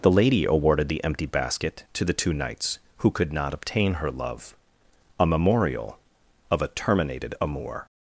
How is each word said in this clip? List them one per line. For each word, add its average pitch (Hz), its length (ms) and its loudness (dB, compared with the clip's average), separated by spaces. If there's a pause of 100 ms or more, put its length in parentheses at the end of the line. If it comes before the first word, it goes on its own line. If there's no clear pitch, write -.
The 95 80 6
lady 101 360 4
awarded 76 440 2
the 80 140 -4
empty 78 240 -2
basket 69 560 -4 (100)
to - 100 -4
the 87 100 0
two - 200 0
knights, 67 460 -6 (180)
who 110 140 2
could 80 200 -2
not 73 220 -2
obtain 101 420 -2
her 80 140 -4
love, - 460 -8 (640)
a 87 80 4
memorial 82 720 2 (500)
of 78 140 2
a 71 60 -4
terminated 71 720 -2
amour. 60 480 -6 (180)